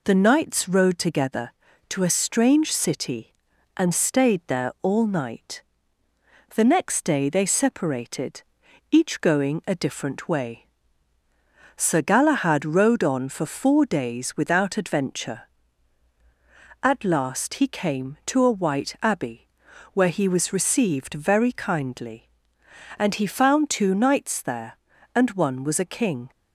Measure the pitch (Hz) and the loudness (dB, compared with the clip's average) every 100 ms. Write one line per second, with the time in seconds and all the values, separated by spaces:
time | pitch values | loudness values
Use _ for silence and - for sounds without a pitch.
0 | - 190 202 294 - - - 190 185 180 | 4 4 6 4 2 -6 0 2 4 2
1 | 175 156 135 - 120 _ _ _ _ - | -2 0 -2 -4 -10 _ _ _ _ -2
2 | 180 - - 240 233 294 311 - - - | 0 0 -2 2 4 4 2 -2 -2 -4
3 | - 120 - _ _ _ _ - 180 170 | -6 -8 -10 _ _ _ _ -2 0 0
4 | - 262 262 190 - 127 127 - 190 208 | 0 4 4 2 -2 -2 -2 -2 0 2
5 | 226 185 127 113 - - _ _ _ _ | 0 -2 -4 -10 -16 -18 _ _ _ _
6 | _ _ _ _ _ - 226 370 - - | _ _ _ _ _ 2 4 4 0 -4
7 | - 143 139 185 196 - 269 - 175 127 | 0 0 2 0 0 0 0 -2 -4 -4
8 | 117 - 131 - _ _ _ _ _ 311 | -6 -8 -8 -10 _ _ _ _ _ 2
9 | 330 - 185 147 139 156 - 185 151 - | 2 -2 0 2 0 -4 -4 -4 -4 -4
10 | 139 - - 156 120 117 _ _ _ _ | -8 -8 -4 -4 -4 -12 _ _ _ _
11 | _ _ _ _ _ _ - - - 170 | _ _ _ _ _ _ -20 -6 0 0
12 | 147 214 302 269 175 147 156 165 220 240 | 4 4 4 2 2 0 2 2 2 2
13 | 160 131 135 - 156 - 262 294 277 151 | 0 -2 -4 -6 -8 -2 2 4 2 0
14 | 123 120 127 - 147 175 196 - 180 151 | -4 -6 -8 -4 0 0 0 -4 -2 -2
15 | 135 - - 110 - _ _ _ _ _ | -2 -6 -10 -12 -16 _ _ _ _ _
16 | _ _ _ _ _ _ - - 262 269 | _ _ _ _ _ _ -20 -4 -2 0
17 | 190 156 131 127 - - 277 - 175 131 | 0 0 0 -6 -8 -2 -4 -2 -4 -4
18 | 131 143 - 262 254 202 170 139 - - | -6 -10 -4 2 2 2 0 -2 -6 -2
19 | 226 196 120 113 _ _ _ - - 196 | -2 -2 -6 -12 _ _ _ -20 -6 0
20 | 180 165 196 180 - 190 - - 220 139 | 0 2 0 2 0 -2 0 2 2 0
21 | - 151 147 208 247 - - 170 131 120 | -6 -4 2 2 2 -2 -4 -2 -4 -8
22 | 117 113 _ _ _ _ _ - - - | -12 -14 _ _ _ _ _ -20 -20 -2
23 | 208 196 202 - 262 294 294 - 196 196 | -2 0 -4 2 2 4 0 0 0 2
24 | 254 277 - - - 120 113 - _ _ | 2 0 -2 -8 -6 -8 -10 -18 _ _
25 | _ 233 247 190 147 131 139 147 - - | _ 0 0 2 -2 0 -4 -2 -4 -4
26 | 226 131 123 _ _ | -4 -4 -10 _ _